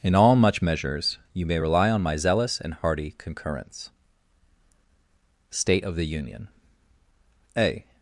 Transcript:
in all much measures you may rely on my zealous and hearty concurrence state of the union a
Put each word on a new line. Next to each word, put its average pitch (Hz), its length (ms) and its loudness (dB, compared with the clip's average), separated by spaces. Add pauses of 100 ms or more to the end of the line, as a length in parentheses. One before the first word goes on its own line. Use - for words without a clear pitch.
in 92 120 2
all 113 200 8
much 110 280 4
measures 76 560 -4 (120)
you 90 140 -6
may 82 140 -2
rely 82 320 2
on 110 120 0
my 78 140 -2
zealous 92 460 0
and 82 140 -10
hearty 76 420 -4
concurrence - 720 -12 (1600)
state 92 340 0
of 92 140 -6
the 82 100 -2
union 78 440 -8 (1040)
a 107 280 0 (180)